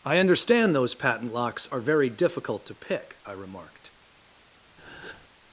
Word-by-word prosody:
I 150 +5 +1
understand 190 +3 +5
those 125 -4 +1
patent 120 - -3
locks 120 -1 -2
are 130 -3 -6
very 150 -1 +1
difficult 115 -4 -4
to - - -12
pick," - - -9
I 100 - -13
remarked. 95 -1 -18
130 Hz, 130 wpm, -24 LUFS, 115-170 Hz, -, understand